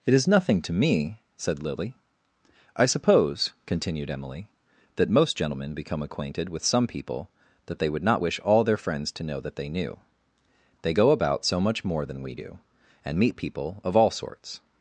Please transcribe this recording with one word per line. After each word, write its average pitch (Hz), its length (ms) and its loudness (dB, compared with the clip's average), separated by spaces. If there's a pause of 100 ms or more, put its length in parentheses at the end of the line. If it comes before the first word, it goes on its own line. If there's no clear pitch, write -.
"It 131 120 6
is 135 120 4
nothing 185 360 4
to - 100 -4
me," 101 460 0 (180)
said 76 240 -4
Lily. 78 320 -6 (800)
"I 127 120 4
suppose," 127 640 2 (140)
continued 78 420 -4
Emily, 67 400 -10 (460)
"that 90 160 2
most 143 260 4
gentlemen 73 380 -4
become 76 260 -6
acquainted 76 480 -6
with 82 160 -8
some 123 220 2
people 69 420 -8 (380)
that 82 100 -6
they 80 120 0
would 76 140 -2
not 104 200 2
wish 85 180 -2
all 107 240 4
their 107 140 2
friends 76 360 -4
to 82 120 -8
know 73 160 -6
that 73 160 -8
they 73 120 -6
knew. 78 300 -6 (840)
They 82 100 0
go 107 180 6
about 78 340 0
so 90 140 0
much 104 240 0
more 80 220 -2
than 67 180 -10
we 64 120 -10
do, - 260 -12 (480)
and 78 120 -2
meet 120 180 2
people 80 460 -8
of 92 140 0
all 110 140 6
sorts." - 500 -12 (200)